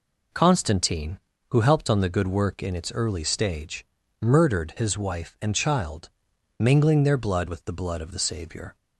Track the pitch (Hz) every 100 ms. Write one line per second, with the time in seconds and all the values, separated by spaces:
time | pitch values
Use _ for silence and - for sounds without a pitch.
0 | _ _ _ - 170 180 - 98 - 85
1 | 78 92 _ _ _ 120 113 156 - 104
2 | 92 98 92 98 101 - 104 85 - 117
3 | 113 92 78 - 104 80 78 - _ _
4 | _ _ 110 143 165 95 80 - 113 98
5 | 98 90 85 _ 107 101 151 143 80 73
6 | - _ _ _ _ _ 110 143 151 151
7 | 143 143 107 90 85 82 - 87 90 85
8 | 82 85 - 82 82 - 82 _ _